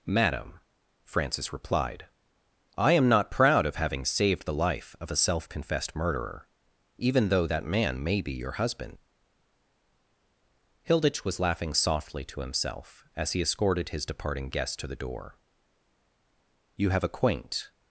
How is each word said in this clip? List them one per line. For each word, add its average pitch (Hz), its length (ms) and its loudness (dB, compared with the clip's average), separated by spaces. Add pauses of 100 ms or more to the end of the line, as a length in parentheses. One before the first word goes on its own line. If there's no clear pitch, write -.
"Madam," 95 540 0 (440)
Francis 69 500 -4
replied, 67 540 -2 (720)
"I 123 160 4
am 143 140 6
not 110 220 6
proud 131 380 4
of 73 80 -2
having 71 280 -2
saved 98 420 2
the 80 80 -2
life 76 460 -2
of - 120 -8
a - 40 -2
self - 320 2
confessed - 480 -6
murderer, 73 540 -2 (480)
even 123 320 2
though 90 160 6
that 78 180 -2
man 78 400 0
may 95 180 0
be - 100 -6
your 64 220 -6
husband." 101 440 -4 (1800)
Hilditch 156 420 2
was 95 160 -2
laughing 85 360 0
softly 73 500 0
to - 160 -8
himself - 640 -6 (100)
as - 180 -4
he 90 80 0
escorted 87 480 0
his 78 160 -6
departing 69 440 -4
guest 69 300 -4
to 76 80 -8
the 65 80 -6
door. 62 420 -8 (1400)
"You 101 140 2
have 92 140 2
a 87 60 -2
quaint - 600 -2 (200)